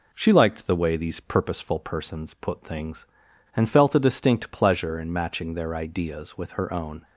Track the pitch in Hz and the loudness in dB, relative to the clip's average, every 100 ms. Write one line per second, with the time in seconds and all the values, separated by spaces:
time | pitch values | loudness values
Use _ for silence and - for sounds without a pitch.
0 | _ - - 190 110 - - 87 85 80 | _ 0 6 8 6 2 -2 2 2 0
1 | 82 - _ - - 85 - 82 - 80 | -4 -6 _ 0 0 -8 -4 -6 -4 -8
2 | - 80 80 - - 90 - 80 80 - | -8 -10 -10 -8 -8 -8 -8 -8 -8 -12
3 | - _ _ _ _ - 110 147 143 147 | -18 _ _ _ _ -2 2 4 6 4
4 | 131 - 135 113 - - 104 90 82 82 | 2 2 2 2 -2 0 2 2 -2 -6
5 | 82 87 85 - 82 82 82 82 82 87 | -4 -4 -4 -6 -6 -6 -6 -6 -6 -4
6 | 82 76 78 - 87 - 92 87 78 76 | -6 -6 -14 -12 -8 -6 -4 -4 -6 -12
7 | _ | _